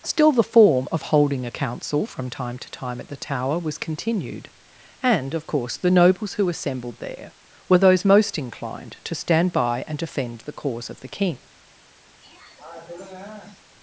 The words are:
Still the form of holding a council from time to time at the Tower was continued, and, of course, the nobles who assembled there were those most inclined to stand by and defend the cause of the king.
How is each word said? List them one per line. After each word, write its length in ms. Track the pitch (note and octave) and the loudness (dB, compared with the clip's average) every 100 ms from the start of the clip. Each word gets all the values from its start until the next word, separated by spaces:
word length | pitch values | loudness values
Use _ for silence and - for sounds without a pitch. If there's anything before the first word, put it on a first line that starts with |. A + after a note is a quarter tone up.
Still 280 | - - D#4 | -4 2 4
the 120 | B3 | 4
form 440 | - A#3 G#3 B2+ C3 | 4 6 8 6 0
of 120 | D#3+ | -4
holding 420 | - D3+ D3 C3+ | 2 4 4 0
a 60 | B2 | -6
council 560 | - C3 B2 - D3+ A3 | -4 -4 -4 -4 -4 -2
from 240 | - B2+ | -6 -8
time 260 | - B2 B2 | -6 -6 -6
to 140 | - | -12
time 280 | - B2+ B2 | -10 -8 -8
at 100 | - | -10
the 80 | C#3 | -12
Tower 420 | - C3 C3 E3 | -6 -2 -2 -2
was 180 | E3 - | -4 -6
continued, 720 | - D3+ - A3+ A#2+ A2 - _ _ - - - | -6 -4 -4 -4 -4 -10 -14 _ _ -20 -20 -4
and, 320 | B3+ F3+ C3+ | 0 0 0
of 100 | D#3 | -6
course, 320 | - D3 B2 - | -2 -4 -2 -2
the 140 | F3+ | 4
nobles 420 | F3+ F3+ F#3 G#3 | 6 6 4 -4
who 160 | - F#3 | -2 -2
assembled 480 | E3+ D3+ C3 B2 - | -2 -4 -4 -8 -10
there 360 | - - - _ _ - _ | -10 -10 -14 _ _ -20 _
were 80 | F3+ | 6
those 280 | F#3+ F#3 | 6 6
most 340 | G3 G3+ G#3+ - | 6 6 4 -4
inclined 580 | B2+ - A2+ G#2+ - - | -10 -8 -10 -10 -14 -14
to 100 | - | -10
stand 380 | D#3+ - E3 F3+ | -8 2 2 4
by 320 | D#3 A#2+ A#2+ - | 2 0 -2 -4
and 120 | D3+ | -6
defend 420 | E3 - A#2+ A#2 | -4 -4 -6 -8
the 120 | - | -12
cause 360 | - C#3 A#2 - | -6 -6 -6 -10
of 140 | A#2 | -14
the 60 | B2 | -14
king. 320 | - G3 C3 _ _ _ _ _ _ _ _ - - - - D3+ E3+ E3+ F3 F#3+ F#3 G3+ G#3+ G3+ G3+ _ _ | -4 -4 -4 _ _ _ _ _ _ _ _ -20 -20 -20 -20 -18 -18 -14 -14 -14 -14 -14 -14 -18 -20 _ _